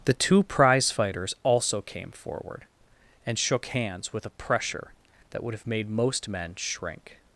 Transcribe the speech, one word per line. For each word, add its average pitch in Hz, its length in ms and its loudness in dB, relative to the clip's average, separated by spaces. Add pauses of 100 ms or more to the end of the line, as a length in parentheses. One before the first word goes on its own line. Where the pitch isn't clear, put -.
The 135 80 4
two - 280 6
prize 135 480 4
fighters 95 460 -2 (100)
also 120 380 2
came - 300 -12
forward, - 520 -10 (640)
and 117 120 -2
shook - 280 0
hands 101 480 -6
with 107 100 -4
a - 120 -12
pressure - 580 -2 (380)
that - 120 -6
would 117 100 -4
have 107 140 -10
made 110 240 -2
most 117 400 0
men 87 260 -6
shrink. - 680 -8 (140)